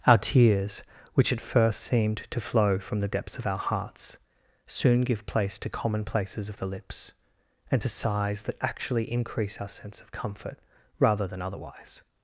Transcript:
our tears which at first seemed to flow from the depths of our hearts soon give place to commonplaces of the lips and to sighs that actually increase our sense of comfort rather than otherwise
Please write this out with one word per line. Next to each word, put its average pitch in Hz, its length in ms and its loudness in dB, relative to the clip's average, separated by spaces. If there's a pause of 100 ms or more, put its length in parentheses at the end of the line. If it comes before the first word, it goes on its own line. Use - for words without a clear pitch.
our 123 100 10
tears 104 640 4 (320)
which - 180 4
at 120 100 -2
first 113 400 2
seemed 107 500 0
to 113 100 -4
flow 104 380 2
from 104 220 -4
the 101 60 0
depths - 300 -4
of - 80 -8
our 95 120 -2
hearts - 600 -6 (480)
soon 123 360 2
give 123 260 -2
place 101 320 -2
to 110 100 -6
commonplaces 107 800 -4
of 104 80 -10
the - 80 -6
lips - 480 -8 (560)
and 123 120 2
to - 80 0
sighs 104 540 0
that - 180 -4
actually - 500 -2
increase 117 460 -2
our 98 100 -8
sense - 320 -10
of - 120 -18
comfort - 460 -8 (420)
rather 107 280 4
than 92 140 -8
otherwise - 600 -10 (220)